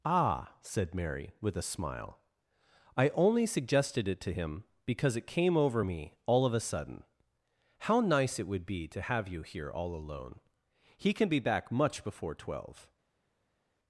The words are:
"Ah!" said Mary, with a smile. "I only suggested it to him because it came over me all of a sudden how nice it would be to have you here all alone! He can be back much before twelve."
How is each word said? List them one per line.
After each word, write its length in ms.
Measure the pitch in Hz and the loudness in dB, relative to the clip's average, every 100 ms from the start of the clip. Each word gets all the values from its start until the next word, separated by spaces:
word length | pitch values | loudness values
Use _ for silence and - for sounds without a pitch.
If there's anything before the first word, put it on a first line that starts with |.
"Ah!" 520 | 156 175 131 69 - - | 2 2 4 0 -6 -16
said 340 | - - 87 | -6 -2 -2
Mary, 360 | 90 82 69 71 _ | -2 -2 -4 -8 _
with 140 | 107 | -4
a 60 | 90 | -2
smile. 580 | - - 78 62 50 - _ _ _ _ _ _ _ - | -6 -4 -4 -6 -10 -14 _ _ _ _ _ _ _ 0
"I 120 | 139 | 2
only 360 | - 185 233 | 4 4 4
suggested 640 | 226 - 123 139 139 - 98 | 2 -2 2 2 4 0 0
it 120 | 92 | -2
to 120 | - | -2
him 300 | 85 80 80 - _ | -2 -2 -4 -10 _
because 300 | - 120 143 | -4 2 2
it 120 | 117 - | 0 -2
came 280 | - 180 | 2 4
over 280 | 165 143 117 | 4 4 2
me 340 | 95 85 76 _ - | 0 -2 -8 _ 2
all 180 | 123 | 4
of 80 | 131 | 4
a 80 | 113 | 0
sudden 420 | - 82 67 - - _ _ _ _ _ _ _ | -2 -6 -6 -12 -18 _ _ _ _ _ _ _
how 180 | - 233 | 2 2
nice 380 | 214 143 131 - | 4 4 2 -2
it 80 | 92 | -2
would 200 | 98 85 | -4 -2
be 200 | 92 78 | -6 -4
to 120 | 98 | -6
have 280 | - 120 95 | -2 -2 -2
you 140 | 85 | -8
here 280 | 78 87 73 | -8 -8 -8
all 240 | - 87 | -6 -6
alone! 440 | 82 76 71 64 - _ _ _ _ _ _ | -6 -8 -10 -12 -16 _ _ _ _ _ _
He 160 | 196 | -2
can 160 | 208 214 | 2 2
be 100 | 147 | 2
back 320 | 117 98 - | 2 0 0
much 320 | 120 143 - | 0 0 0
before 320 | 107 - 85 | -10 -6 -8
twelve." 560 | 71 - 69 - - - _ _ _ _ _ _ _ _ _ | -6 -8 -8 -8 -18 -20 _ _ _ _ _ _ _ _ _